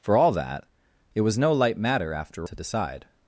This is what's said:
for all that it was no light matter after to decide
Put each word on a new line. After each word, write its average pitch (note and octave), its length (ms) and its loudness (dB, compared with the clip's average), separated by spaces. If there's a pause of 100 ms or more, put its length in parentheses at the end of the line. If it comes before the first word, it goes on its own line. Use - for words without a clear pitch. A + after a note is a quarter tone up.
for G#2 160 2
all D#3 140 6
that C#2 340 -4 (480)
it A2 80 0
was G#2+ 160 2
no D3+ 160 2
light B2 240 2
matter G#2+ 340 -2
after D#2 380 -8
to - 100 -10
decide E2 520 -6 (220)